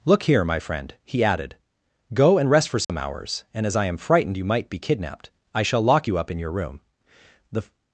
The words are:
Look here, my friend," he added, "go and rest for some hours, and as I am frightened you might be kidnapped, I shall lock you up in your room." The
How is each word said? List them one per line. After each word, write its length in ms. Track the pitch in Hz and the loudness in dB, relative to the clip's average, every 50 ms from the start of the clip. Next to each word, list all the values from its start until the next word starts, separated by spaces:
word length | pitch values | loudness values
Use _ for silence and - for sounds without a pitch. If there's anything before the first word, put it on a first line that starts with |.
| _ | _
Look 200 | - - 202 - | 2 2 2 4
here, 200 | - 147 110 87 | 2 4 4 2
my 140 | 82 82 | 0 -2
friend," 380 | 78 - - 85 73 69 - - _ _ | -4 -4 -6 -8 -8 -8 -12 -18 _ _
he 180 | - - 123 110 | -6 0 2 2
added, 340 | 104 92 80 71 69 - _ _ _ _ _ _ _ _ _ _ _ | 2 2 0 -4 -12 -14 _ _ _ _ _ _ _ _ _ _ _
"go 280 | 113 127 135 165 196 175 | 2 4 6 6 6 4
and 100 | 139 131 | 4 4
rest 200 | 143 156 151 - | 4 4 2 2
for 100 | - 110 | -4 -4
some 180 | - - 90 | -4 -4 -6
hours, 460 | 76 69 71 71 - 50 - - - _ _ - | -6 -6 -6 -8 -10 -10 -10 -12 -12 _ _ -6
and 140 | 110 110 | -4 -4
as 80 | 104 92 | -2 0
I 100 | 110 101 | 0 0
am 120 | 92 87 | -2 -4
frightened 380 | 85 - - 165 170 - 90 98 | -6 0 2 2 2 2 0 -4
you 80 | 95 92 | -4 -2
might 240 | 95 113 123 - | -2 -2 -2 -2
be 120 | _ 101 87 | _ -10 -10
kidnapped, 500 | - - 151 110 87 71 - _ - - _ _ _ _ - | -2 -2 -2 -2 -2 -10 -10 _ -20 -20 _ _ _ _ -4
I 80 | 110 | -2
shall 220 | 110 - - 117 110 | -2 0 0 2 4
lock 260 | 117 139 156 - | 4 4 4 2
you 100 | 117 95 | 0 -2
up 140 | 85 82 - | -2 -2 -4
in 80 | 90 82 | -6 -6
your 120 | 82 80 | -6 -4
room." 280 | 82 98 87 65 69 73 _ _ _ _ _ _ _ _ - _ _ _ _ _ | -4 -4 -6 -6 -8 -14 _ _ _ _ _ _ _ _ -20 _ _ _ _ _
The 120 | - 110 104 _ _ _ _ _ | -6 -6 -6 _ _ _ _ _